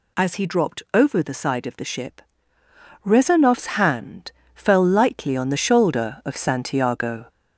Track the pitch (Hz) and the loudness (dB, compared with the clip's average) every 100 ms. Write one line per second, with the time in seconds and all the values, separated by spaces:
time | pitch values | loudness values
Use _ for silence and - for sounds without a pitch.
0 | _ - 185 - 190 180 156 - - 202 | _ -4 -2 -2 -4 -2 -2 -6 -2 2
1 | 285 190 147 135 147 123 120 - - - | 2 2 -4 -4 -4 -4 -6 -10 -10 -8
2 | 127 - _ _ _ _ _ _ - - | -10 -14 _ _ _ _ _ _ -20 -12
3 | 196 226 262 349 262 247 - 208 185 120 | 2 2 4 4 4 2 -4 0 0 0
4 | 95 185 - _ _ _ - 190 180 196 | -10 -16 -18 _ _ _ 2 4 4 4
5 | 247 - 143 131 127 139 - 240 202 127 | 2 0 -4 -4 -2 -2 2 2 4 0
6 | 113 - - - - 131 120 135 127 120 | -6 -8 -12 -6 -4 -4 -4 -2 0 -2
7 | 117 113 117 _ _ | -6 -6 -14 _ _